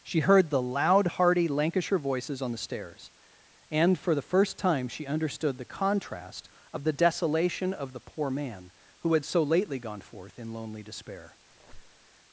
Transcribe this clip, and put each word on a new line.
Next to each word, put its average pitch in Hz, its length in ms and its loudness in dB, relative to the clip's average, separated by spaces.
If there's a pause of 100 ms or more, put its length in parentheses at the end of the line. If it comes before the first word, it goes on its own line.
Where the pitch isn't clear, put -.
She - 180 0
heard 180 280 6
the 143 120 2
loud, 156 460 2
hearty 175 440 2
Lancashire 160 500 0
voices 135 420 -2
on 127 100 -2
the 117 60 -4
stairs; 95 540 -10 (600)
and, 165 280 4
for 170 160 0
the 143 80 0
first 196 340 2
time, 139 320 0
she - 180 -10
understood 147 520 -2
the 127 60 -10
contrast 190 840 -4 (240)
of 139 120 -8
the 151 80 2
desolation 165 840 0
of 135 200 -8
the 127 60 -10
poor 147 300 -4
man 117 420 -6 (280)
who 165 140 2
had 156 120 4
so 170 160 2
lately 156 380 0
gone 107 220 -8
forth 101 360 -16
in 113 140 -8
lonely 110 320 -8
despair. 95 540 -14 (960)